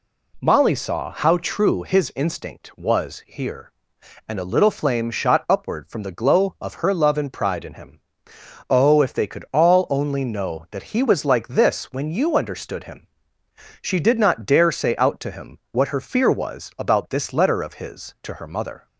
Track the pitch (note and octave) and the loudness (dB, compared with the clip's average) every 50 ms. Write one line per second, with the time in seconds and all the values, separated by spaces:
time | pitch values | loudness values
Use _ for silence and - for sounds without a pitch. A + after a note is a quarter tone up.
0 | _ _ _ _ _ _ - - - D3 G3 C4+ C#4+ A3 C#3+ - - - F2 D#2+ | _ _ _ _ _ _ -16 -4 2 2 4 4 4 2 0 -2 -2 -4 -4 -4
1 | C2+ E2 F#2+ - - D#3 F3 F3 F3+ - - - G#3+ F#3 A#2 F2+ F2 - F#3 F#3+ | -4 -6 -8 0 2 2 2 2 -2 -6 -2 2 2 2 2 0 -2 2 2 2
2 | D#3+ - _ - C#3+ E3 - - - E2+ D2 - - - - - E2 G2+ A2+ G2 | 2 0 _ -2 -2 -2 -2 -6 -10 -12 -12 -14 -20 -20 -18 -6 0 0 0 0
3 | D#2+ C#2+ C#2+ - - _ - - C3+ G#2+ D2+ C2+ - - _ _ _ _ _ _ | 0 -4 -12 -16 -20 _ -8 -6 -6 -6 -6 -8 -16 -20 _ _ _ _ _ _
4 | _ - - - _ - A2+ G2 F2+ F2+ G2+ C#3 G3 G#3+ - - - C#3+ B2 A#2 | _ -20 -20 -20 _ -8 -6 -6 -4 0 2 4 4 2 2 0 -2 0 0 0
5 | A#2 A#2 A2+ - - B2+ C3+ D#3 - - F#3+ - _ - F2 D#2 - _ - A2+ | -2 -2 -4 -2 2 2 2 2 2 0 0 0 _ -8 -8 -8 -8 _ -10 -8
6 | G2 G2 F2+ - A2 C3 D#3 F#3 G3 F#3+ - _ - G2 - - - F#3 G3 E3+ | -8 -8 -6 -2 2 2 4 4 2 0 -4 _ -10 -10 -6 -2 -2 -2 2 2
7 | D3+ D3 C#3+ D3 D3 C3+ - - A2 G2 F#2 F2 D#2+ D#2 D2 - E2 C#2+ D2 _ | 2 2 2 0 -4 -6 -4 -2 -2 -2 -2 -4 -6 -10 -14 -14 -18 -18 -20 _
8 | _ _ _ _ _ - - - - - - - - _ C3 B2+ C3+ D3 D3+ D3+ | _ _ _ _ _ -20 -20 -20 -20 -20 -20 -20 -2 _ 4 4 6 6 6 4
9 | C#3+ B2+ - A#2 G#2+ G2 - G#2 - _ - C#3+ E3 F3 F3+ F#3 F#3 - C#3+ C#3 | 4 2 0 -2 -2 -2 -4 -14 -12 _ 2 4 6 6 6 4 4 2 0 0
10 | D3 D3 C#3 C#3 C3+ B2 G#2+ G#2 F#2+ F2+ E2 E2 E2+ _ - G2 - - - A3 | 0 -2 -2 -2 -2 -2 -2 -2 -2 -4 -4 -6 -10 _ -12 -12 -10 -4 -2 0
11 | C4+ A#3 G3 D3+ - C#3+ C3 A#2+ - - A#2+ F3 A#3+ D3+ - - - - - C3 | 2 2 2 2 4 2 2 2 0 -2 2 2 2 2 2 -2 -12 -8 -6 -6
12 | C#3+ D#3 D#3+ G3+ C#4+ F4 D#4+ F#3 B2 G#2 F#2 - - - G2 E2+ - - D2 - | -4 -4 -2 -2 -2 0 0 0 0 -2 -8 -10 -8 -8 -8 -8 -8 -12 -16 -16
13 | _ _ _ _ _ _ _ _ _ _ _ - - - - _ - - - F3+ | _ _ _ _ _ _ _ _ _ _ _ -20 -20 -20 -20 _ -6 -4 -2 0
14 | C#3+ G#3+ A#3+ A3+ A3 F#3 - - G#2 - C#3 D#3+ E3+ E3+ - - - B2 A#2 - | 2 2 2 4 2 2 2 0 0 2 4 4 4 2 0 0 -2 -2 2 2
15 | B2 C#3 - - - A2+ F2+ F#2+ C#2 A#1 C#2 _ _ _ - A#2+ C#3 - - C3+ | 2 0 0 -2 -10 -10 -10 -10 -14 -14 -16 _ _ _ 0 0 0 0 -2 -6
16 | - - - B3+ C4 A3 C#3 G2 E2 - - C2+ - - _ - A2 A2 A2+ G#2 | -6 -2 -2 2 2 2 2 0 -2 -6 -6 -10 -16 -16 _ -8 0 2 2 0
17 | - _ - D3 - - B2+ C#3 F#3 F3+ B2 F#2+ D#2 D#2 - - - - G#1+ - | 0 _ -6 -4 -4 -4 0 2 2 2 2 -2 -4 -6 -8 -10 -10 -10 -10 -12
18 | - - _ _ - - E2 - E2 D2+ E2 G2+ A2 D2 A1 A1+ _ _ _ | -16 -18 _ _ -12 -12 -12 -10 -12 -8 -6 -6 -6 -6 -10 -14 _ _ _